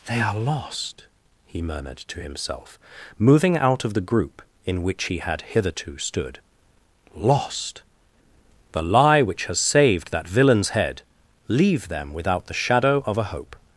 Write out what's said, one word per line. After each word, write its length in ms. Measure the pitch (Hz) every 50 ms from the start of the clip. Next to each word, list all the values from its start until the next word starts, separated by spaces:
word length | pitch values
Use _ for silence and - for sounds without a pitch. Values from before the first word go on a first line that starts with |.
| _
"They 140 | - 120 117
are 180 | 110 101 101
lost," 680 | 107 113 135 156 139 - - - - - - - - - _ _ _ _ _ _ _ _
he 160 | _ - 85
murmured 380 | 82 82 78 71 67 67 65 - -
to 140 | - - -
himself, 580 | 71 71 71 - - - 73 - - - - _ _ - - - - - - -
moving 360 | 101 127 143 156 165 185 175
out 300 | 151 135 131 131 - -
of 80 | 113 104
the 80 | 110
group 400 | 90 - 117 113 82 69 _ - - _ _ _ _
in 180 | - 90 90 87
which 220 | 95 92 - -
he 120 | - 87
had 240 | 82 - 87 80 78
hitherto 560 | - - - 113 98 90 - - - 80 71
stood. 420 | 69 - - - 98 73 64 65 - _ _ _ _ _ _ _ _ _ _ _ _ _ _ _
"Lost! 680 | 87 92 117 143 139 - - - - - - - - _ _ _ _ _ _ _ _ _ _ _ _ _ _ _ _ _ _
The 100 | - -
lie 400 | 80 85 98 120 143 151 151 151
which 240 | 131 95 87 - -
has 140 | - 87 -
saved 520 | - - - 143 147 127 95 85 - -
that 160 | - 82 73
villain's 420 | 82 92 120 135 135 120 104 95 -
head 340 | - 113 90 69 65 - _ _ _ _ _ _ _ _ _ -
leave 400 | 101 131 185 208 180 117 - 80
them 260 | 87 76 71 69 73
without 320 | 82 85 98 92 90 -
the 80 | - 98
shadow 500 | - - - 123 123 120 139 139 139 139
of 120 | - 104 110
a 60 | 107
hope. 320 | 98 85 71 - _ - - _ _ _